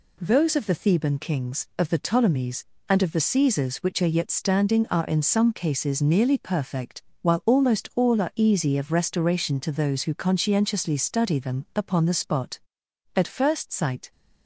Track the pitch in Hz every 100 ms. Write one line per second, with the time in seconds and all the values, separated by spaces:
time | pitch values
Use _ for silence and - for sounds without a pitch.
0 | _ _ 165 247 320 302 208 175 208 170
1 | 151 143 - 143 123 131 - - 170 165
2 | - 247 226 139 123 127 - - _ 190
3 | 180 165 - 262 277 156 131 - 185 -
4 | 170 160 - - - 190 202 226 220 175
5 | 165 156 151 226 233 220 165 139 147 139
6 | 147 175 247 285 - 180 131 131 120 -
7 | - _ 170 170 - 269 262 220 - -
8 | 247 226 180 - 220 196 151 139 143 165
9 | 175 180 165 175 - 139 - 143 143 139
10 | - 147 185 185 - 202 208 196 - 143
11 | - 226 233 143 131 127 - - - 180
12 | 165 175 - 143 127 - _ _ _ _
13 | _ - 175 - 277 311 - - 147 127
14 | - _ _ _